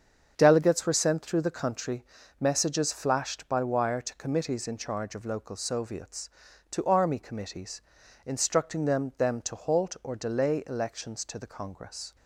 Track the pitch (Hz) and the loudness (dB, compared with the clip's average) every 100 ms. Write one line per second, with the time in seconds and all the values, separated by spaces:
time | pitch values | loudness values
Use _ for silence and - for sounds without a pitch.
0 | _ _ _ - 151 156 170 165 - 156 | _ _ _ 6 8 10 6 4 2 2
1 | 160 156 - 170 160 - 131 113 - 123 | 2 0 0 0 0 -2 -4 -4 -6 -6
2 | - - - _ 139 139 156 156 147 - | -8 -20 -20 _ 0 2 0 0 -2 0
3 | 139 131 139 - - 127 127 120 117 123 | 2 2 0 -10 -2 0 2 2 2 0
4 | - - 135 156 156 123 117 113 - 107 | -6 -8 -2 -2 0 -4 -4 -8 -6 -4
5 | 107 107 113 110 - 98 - 120 113 92 | -4 -8 -6 -6 -6 -8 -4 -4 -4 -8
6 | 82 - - _ - - _ - - 185 | -10 -12 -14 _ -20 -20 _ -2 4 4
7 | 180 131 - 110 98 92 95 - _ _ | 4 0 -4 -10 -8 -10 -12 -14 _ _
8 | - - - 135 - 165 156 165 147 139 | -20 -16 -8 -2 2 0 0 -2 0 0
9 | 139 - 123 120 - 113 - 160 185 - | -2 0 0 0 -8 -8 0 0 0 -8
10 | 139 117 117 120 139 151 - 123 113 - | -10 -6 -2 0 0 0 -4 -4 -4 -6
11 | 120 110 - 113 117 - 98 90 - - | -12 -10 -10 -12 -14 -10 -10 -10 -14 -12
12 | - _ | -14 _